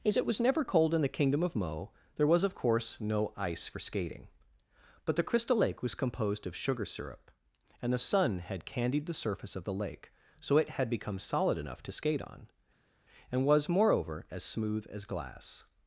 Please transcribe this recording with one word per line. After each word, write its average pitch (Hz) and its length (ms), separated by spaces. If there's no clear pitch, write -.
As 214 140
it 240 80
was 233 160
never 254 240
cold 160 300
in 156 80
the 135 140
Kingdom 143 260
of 175 120
Mo 85 360
there 147 120
was, 170 180
of 190 100
course, - 460
no 107 340
ice 90 320
for - 140
skating. 87 480
But 156 120
the - 80
Crystal 233 320
Lake 123 260
was 127 120
composed 110 520
of 87 80
sugar 120 300
syrup, - 460
and 123 120
the 123 60
sun 139 400
had 87 260
candied 131 420
the 170 60
surface 104 440
of 90 80
the 98 80
lake, 95 380
so - 180
it 160 140
had 127 180
become 104 300
solid 147 380
enough 73 260
to - 80
skate - 300
on, - 280
and 131 140
was, 147 240
moreover, 143 640
as 90 120
smooth 107 460
as 101 160
glass. - 600